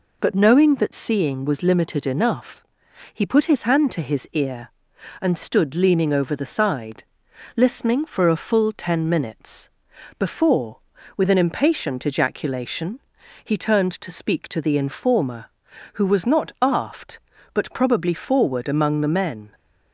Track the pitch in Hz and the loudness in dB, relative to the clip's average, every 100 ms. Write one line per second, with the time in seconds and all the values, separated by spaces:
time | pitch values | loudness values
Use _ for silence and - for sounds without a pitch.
0 | _ _ - 190 208 254 302 269 214 - | _ _ -2 4 6 6 6 4 -2 -4
1 | - 220 151 135 135 143 175 180 165 147 | -2 0 0 -2 -2 0 2 2 0 -2
2 | 135 131 233 135 - - _ _ _ - | -2 0 0 -2 -8 -20 _ _ _ -20
3 | - - 196 277 - 294 226 277 285 - | -20 -4 2 2 2 0 2 2 2 -2
4 | 131 147 - 160 135 123 120 _ _ _ | -2 -4 -2 -2 -2 -6 -14 _ _ _
5 | - - 185 175 - 226 147 151 190 170 | -20 -4 -2 -2 0 2 2 2 2 4
6 | 156 143 135 147 139 - 214 139 110 110 | 2 0 0 -4 -4 0 0 -2 -8 -16
7 | _ _ _ - - - 247 - 226 254 | _ _ _ -20 -10 0 0 2 -2 0
8 | 311 - 175 160 - 220 220 - - 165 | -2 0 2 2 0 0 0 -4 -2 -2
9 | 160 170 113 - - - - _ _ - | 0 0 -2 -10 -12 -12 -14 _ _ -20
10 | - - 190 - 320 180 113 - _ - | -20 -6 -6 0 2 2 -2 -12 _ -20
11 | - - 185 190 175 - 302 311 - 127 | -14 -2 2 4 2 2 0 0 -4 -4
12 | 151 135 127 - 143 127 120 - 165 247 | -2 0 -2 -2 -6 -6 -6 -6 -6 -8
13 | _ _ - - - 214 - 208 185 - | _ _ -20 -20 -4 -4 2 2 2 -2
14 | - 165 - 165 - 170 151 143 139 - | -8 -6 -4 -4 -4 -4 0 0 0 -2
15 | 254 233 135 120 110 _ _ - - - | 0 2 0 -6 -16 _ _ -20 -18 -2
16 | 196 196 226 302 220 - 269 196 113 - | 0 2 2 0 -2 0 0 0 -4 -12
17 | - - _ _ _ - - - 254 226 | -18 -20 _ _ _ -4 -4 -2 0 2
18 | 170 170 - 269 175 127 139 151 147 151 | 0 -4 0 2 2 0 -2 0 0 0
19 | 147 175 180 110 107 _ _ _ _ | 0 0 -2 -6 -14 _ _ _ _